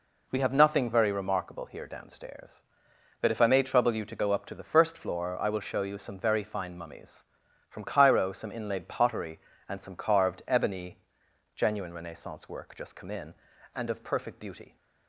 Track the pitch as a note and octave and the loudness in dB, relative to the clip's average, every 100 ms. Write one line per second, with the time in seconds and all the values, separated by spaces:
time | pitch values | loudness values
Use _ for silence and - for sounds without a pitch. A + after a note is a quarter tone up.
0 | _ _ _ C3 C3 C#3 D3+ D3 B2 A#2 | _ _ _ 0 2 6 6 6 2 4
1 | G#2+ G2+ F#2+ F#2+ - D#2+ - E2+ D2 D#2 | 4 2 0 0 0 -10 -8 -10 -10 -12
2 | - - - - - - _ _ _ _ | -12 -12 -12 -12 -16 -20 _ _ _ _
3 | _ _ A2+ A2+ A#2 C3+ C3+ C3 A#2+ A2 | _ _ 0 4 6 6 6 4 4 0
4 | G#2 G#2+ G#2 G2+ - F#2 F#2 D#3 D#3+ - | -4 -2 0 0 -4 -14 2 4 4 -2
5 | G#2 F2 F2+ F2+ G#2+ G#2+ - G#2 G2 G2 | -4 -2 -2 -2 -2 -2 -2 -2 -2 -4
6 | - F#2+ A2+ G#2+ G2+ G#2 F2+ F2 D#2+ A1 | -10 -4 0 0 -2 -6 -6 -8 -10 -12
7 | - - _ _ _ _ _ - G#2 C#3+ | -16 -20 _ _ _ _ _ -12 -2 6
8 | C#3 A#2 F#2+ F#2+ G#2+ A2+ G#2+ G2 F2 - | 6 6 2 -2 -8 -6 -4 -4 -4 2
9 | A#2+ G#2+ E2 D#2+ _ _ - G2 - F2+ | 2 2 -6 -8 _ _ -10 -8 -8 -6
10 | - G#2 F#2 F#2 - B2+ A#2 F#2+ F2+ - | 4 4 4 0 -2 0 0 -4 -8 -14
11 | _ _ _ _ _ - A2 G#2 F2 E2+ | _ _ _ _ _ -2 0 0 -6 -8
12 | E2+ E2 - D#2 - D2+ - - D2+ - | -10 -10 -10 -10 -10 -10 -10 -12 -12 -10
13 | F#2+ G2+ D#2 - _ _ - - A#2 A2 | -8 -8 -8 -14 _ _ -14 -8 -6 -6
14 | - C3 A#2 - G#2 F2+ - _ _ _ | -2 -4 -4 -10 -10 -10 -16 _ _ _